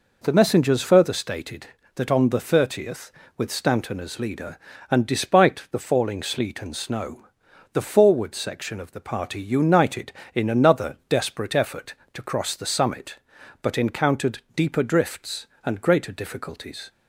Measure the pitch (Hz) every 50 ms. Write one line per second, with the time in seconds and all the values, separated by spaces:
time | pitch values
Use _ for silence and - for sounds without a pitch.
0 | _ _ _ _ - - 139 202 220 - - 180 131 135 135 123 - - 185 185
1 | 175 - - - - - 92 82 82 - 85 - - - _ _ _ _ _ -
2 | 127 - 139 131 131 123 123 113 - - 170 160 135 - - 104 - 117 160 -
3 | - - _ - - - _ - 117 110 - - - 143 127 113 107 - 110 92
4 | 87 80 - - 120 110 92 - 85 - - _ _ - - - - _ 135 127
5 | 113 - 135 - - - - 185 190 151 - - - _ - - - - 147 127
6 | 117 107 104 95 87 - - - 117 98 - - 107 87 76 - - - 120 110
7 | 87 65 120 - _ _ _ _ _ _ _ - _ _ _ - - - - 208
8 | 208 208 180 123 104 90 - - - - - - - - 113 95 87 - _ 104
9 | _ - 123 98 90 - - 101 95 98 120 139 151 160 180 180 151 - - -
10 | - - - - - - _ 123 110 110 117 120 135 160 160 - - 73 69 _
11 | _ _ 151 120 - - _ - 104 - - 143 123 - - - - - - _
12 | _ _ _ - - - - 113 - - - - 95 - - - 139 120 - -
13 | - - - _ _ _ _ - - - - _ - 104 - - 120 113 - -
14 | 151 143 139 131 - 127 113 - _ _ _ - 165 156 - - 131 113 160 170
15 | - - - - _ - - - - _ _ _ - 127 107 98 - 165 180 -
16 | - - 98 - 101 - - 98 - - - - - 73 71 - - - _ _
17 | _